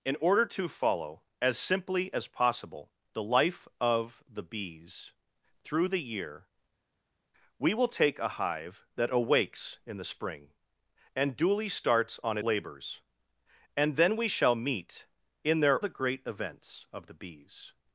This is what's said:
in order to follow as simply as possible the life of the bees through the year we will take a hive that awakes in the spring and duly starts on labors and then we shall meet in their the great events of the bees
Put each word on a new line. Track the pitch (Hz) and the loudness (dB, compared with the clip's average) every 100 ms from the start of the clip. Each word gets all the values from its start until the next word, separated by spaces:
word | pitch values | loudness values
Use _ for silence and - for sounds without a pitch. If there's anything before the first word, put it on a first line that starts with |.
in | 135 147 | -4 0
order | 170 202 233 | 4 4 2
to | - 175 | -2 -6
follow | - 120 90 78 78 _ _ | 0 0 0 -4 -12 _ _
as | 127 120 | 0 2
simply | - 185 185 185 185 | 0 -2 0 -2 0
as | 123 - | -4 -6
possible | - 123 - 80 78 - _ _ | 0 0 2 -10 -12 -14 _ _
the | 110 | -6
life | 107 123 160 175 - _ | 2 2 2 -2 -20 _
of | 120 117 117 - _ | 2 2 0 -12 _
the | 104 | -12
bees | 82 110 95 80 85 - - _ _ _ _ _ | -8 -8 -8 -10 -16 -16 -16 _ _ _ _ _
through | - 156 175 | -4 -2 0
the | 185 | -2
year | 127 107 80 76 _ _ _ _ _ _ _ _ _ _ _ _ | -4 -8 -8 -12 _ _ _ _ _ _ _ _ _ _ _ _
we | 147 | 0
will | 214 254 | 2 0
take | - 151 - | 4 2 2
a | 104 - | -6 -2
hive | 95 80 82 - _ | -2 -2 -8 -14 _
that | - 120 | -2 2
awakes | 123 117 139 101 - - - | 2 4 4 2 -6 -12 -12
in | - 101 | -10 -8
the | |
spring | 90 - 101 76 73 _ _ _ _ _ _ | -8 -6 -6 -8 -14 _ _ _ _ _ _
and | - 143 117 | -2 -2 2
duly | 175 208 214 | 2 2 -2
starts | - 139 117 110 - | -2 4 4 2 -4
on | 117 107 | -2 0
labors | 113 107 80 71 - - _ _ _ _ _ _ _ | 0 0 -2 -12 -14 -14 _ _ _ _ _ _ _
and | - 151 | 0 0
then | 135 175 | 4 4
we | 220 233 | 4 -2
shall | - 135 | 4 4
meet | 120 127 110 - - - _ _ _ | 4 0 -4 -8 -20 -20 _ _ _
in | 147 160 | 0 4
their | 147 135 | 4 4
the | 196 | 0
great | - 131 131 | -2 -4 -2
events | 123 104 95 - - - - | -8 -6 -6 -6 -16 -16 -12
of | 101 | -14
the | 85 | -12
bees | 85 92 76 80 - - _ _ | -14 -12 -14 -18 -20 -20 _ _